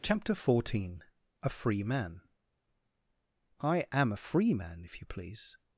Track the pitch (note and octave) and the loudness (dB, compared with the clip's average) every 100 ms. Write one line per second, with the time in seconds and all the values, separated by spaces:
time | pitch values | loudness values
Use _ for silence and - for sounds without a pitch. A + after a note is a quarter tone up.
0 | - G#3 - G#3 - A#2+ - G#2+ F#2 F2 | 2 0 0 0 4 4 4 0 -2 -10
1 | - _ _ _ C3+ - B2 G2+ G2+ C3+ | -16 _ _ _ -6 0 0 0 0 -2
2 | F2+ E2+ _ _ _ _ _ _ _ _ | -4 -10 _ _ _ _ _ _ _ _
3 | _ _ _ _ _ _ C#3+ F3 - C#3 | _ _ _ _ _ _ 0 0 2 2
4 | C3 G2+ - D#3+ A3+ A#2+ E2+ E2+ E2+ - | 2 0 2 4 4 2 -2 -10 -14 -14
5 | - - F2+ G#2+ - - _ | -10 -10 -8 -10 -10 -14 _